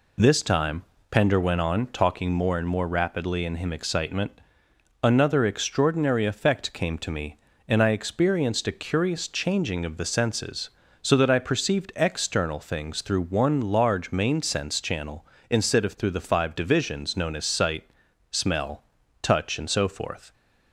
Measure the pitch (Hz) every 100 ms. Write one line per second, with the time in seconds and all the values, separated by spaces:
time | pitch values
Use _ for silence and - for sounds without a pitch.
0 | _ - 113 151 - 87 78 80 - _
1 | _ 113 101 95 90 87 82 92 123 -
2 | 90 - 90 87 90 87 85 90 87 85
3 | 87 - 87 90 85 82 90 78 - 85
4 | 80 95 101 - _ _ _ _ _ _
5 | 117 123 143 143 110 - - - 147 165
6 | 147 120 104 - 151 127 - - 85 80
7 | - 78 76 - _ _ - 110 110 107
8 | - - 180 185 131 107 - - - 156
9 | 185 170 - - 175 196 139 87 85 80
10 | - - 117 - - - - _ _ _
11 | - 135 131 127 127 131 - 196 185 -
12 | 180 - - 110 82 76 - 80 76 -
13 | - 95 85 98 135 147 107 104 120 95
14 | - 92 107 160 - - 76 - - 82
15 | 73 73 - _ _ 113 98 117 98 -
16 | 104 87 - 87 82 78 85 160 - 73
17 | 73 - 82 76 - - 85 80 _ _
18 | _ _ _ - 98 80 69 73 _ _
19 | _ _ - 85 - - 80 101 98 -
20 | - - - _ _ _ _